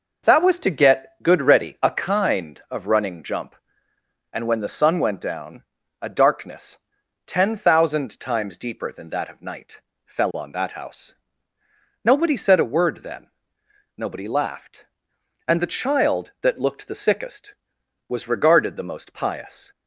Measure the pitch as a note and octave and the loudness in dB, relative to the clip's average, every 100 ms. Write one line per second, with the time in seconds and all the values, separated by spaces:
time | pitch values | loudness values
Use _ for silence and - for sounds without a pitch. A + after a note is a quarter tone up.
0 | _ _ - D4 F4+ F4 A3+ C#3+ C#3 C3 | _ _ 4 6 4 2 -2 4 4 4
1 | - _ D#3+ F3 C3+ C3 E2 - A#2 - | -2 _ 2 4 6 4 4 -2 -2 -2
2 | - G#3 F3+ G2+ D#2+ D2 _ B2 F#2+ G#2+ | -2 0 0 -2 -4 -18 _ -10 0 2
3 | G#2 F2 D#2 F#2+ D#2+ _ _ _ _ _ | 0 -8 -6 -6 -6 _ _ _ _ _
4 | _ _ _ A2+ A#2 A2+ G#2 - D3+ F3 | _ _ _ -8 -2 -2 -2 2 2 2
5 | A#2 F#2 F#2+ E2 D2+ B2 _ _ _ _ | -2 -2 -6 -8 -10 -18 _ _ _ _
6 | A2 F#2+ C#3 C#3 F#2 - - - _ _ | -8 2 2 2 -14 -14 -16 -18 _ _
7 | _ _ - F3+ G3+ A3+ F3+ D#3+ E3 D3 | _ _ -8 -2 -2 2 2 4 2 0
8 | B2+ - - A#2 G#2 F#2 A#2+ A2 E2 - | -6 -10 -4 -4 -4 -8 -10 -8 -10 -10
9 | E2 F2 E2 - F2+ E2 - - _ _ | -8 -6 -6 -10 -12 -12 -16 -20 _ _
10 | _ - G#2 E2 C#2+ E2+ F#2 D#2+ C2+ - | _ -2 -2 -2 -8 -6 -6 -6 -14 -14
11 | - _ _ _ _ _ _ _ _ _ | -18 _ _ _ _ _ _ _ _ _
12 | G#3+ C#4 D#4+ C4+ - F#3 B2 C#3+ F3 G2+ | 2 2 2 0 4 4 4 2 0 -2
13 | E2+ B1+ _ _ _ _ _ _ _ - | -12 -14 _ _ _ _ _ _ _ -8
14 | A2 F2+ G2+ C#3 A#2 C#2+ - - _ _ | -8 -6 -4 -4 -4 -8 -18 -20 _ _
15 | _ _ _ _ - E3+ E3 - B3+ C#4+ | _ _ _ _ -2 0 0 -2 0 2
16 | D3+ F2+ F2+ _ B2+ B2+ C3 - - G#2+ | 2 0 -4 _ -2 0 -4 -4 -10 -2
17 | - G3+ - - - _ _ _ _ _ | 0 0 -4 -12 -16 _ _ _ _ _
18 | _ A#2+ A#2 A2 D3+ E3 G#2+ F#2 F2+ D2+ | _ -8 -4 2 6 6 4 -6 -8 -10
19 | - - B2 D2+ - - - _ | -12 -6 -4 -4 -12 -16 -18 _